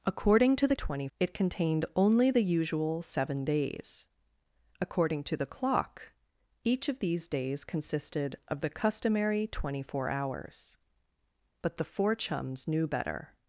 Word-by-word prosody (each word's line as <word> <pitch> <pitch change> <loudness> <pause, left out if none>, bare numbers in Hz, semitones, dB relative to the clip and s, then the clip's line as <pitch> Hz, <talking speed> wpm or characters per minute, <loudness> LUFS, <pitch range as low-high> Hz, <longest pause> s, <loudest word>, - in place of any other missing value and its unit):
According 220 +7 +5
to 275 +1 +4
the 275 - +3
twenty, 140 - -3
it 180 0 0
contained 165 -4 +1
only 225 +7 +6
the 245 -3 +4
usual 160 -2 0
seven 135 -4 -2
days. 150 -2 -2 0.8
According 160 -4 0
to 155 - -2
the 140 - -1
clock, 265 - -2 0.5
each 255 +5 +1
of 270 -1 -3
these 170 -4 -2
days 140 0 -2
consisted 150 -3 -3
of 155 - -3
the 155 - -1
customary 215 +2 +1
twenty 140 -9 -5
four 135 -1 -3
hours. 140 -2 -5 0.9
But 170 0 -3
the 160 - -2
four 205 +7 +1
chums 130 -10 -3
knew 160 0 +1
better. 155 - -4
165 Hz, 140 wpm, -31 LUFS, 145-215 Hz, 0.9 s, only